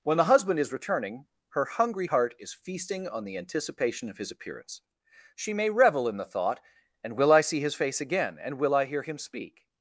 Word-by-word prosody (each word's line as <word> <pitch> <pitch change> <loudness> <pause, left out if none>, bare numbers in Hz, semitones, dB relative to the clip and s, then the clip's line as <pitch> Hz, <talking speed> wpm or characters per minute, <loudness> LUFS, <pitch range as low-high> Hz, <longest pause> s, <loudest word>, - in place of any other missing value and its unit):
When 155 +1 +1
the 165 - +7
husband 195 - +5
is 140 -3 -1
returning, 130 +1 -4 0.2
her 140 -2 0
hungry 230 -4 -1
heart 120 -8 +1
is - - -11
feasting 185 +1 -7
on 115 - -7
the 95 -1 -9
anticipation 155 - -4
of - - -14
his - - -7
appearance, 480 - -13 0.5
she 215 - -5
may 210 +1 0
revel 215 - +5
in 110 - -4
the - - -6
thought - - -3 0.4
"And 110 +1 -9
will 140 +3 +6
I 155 - +11
see 155 -1 -1
his 145 0 -1
face 135 -1 -1
again, 175 +6 -2
And 140 - -8
will 145 -1 +2
I 140 -1 +4
hear 145 +1 -4
him 155 0 -9
speak?" - - -12
150 Hz, 215 wpm, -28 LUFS, 135-190 Hz, 0.5 s, I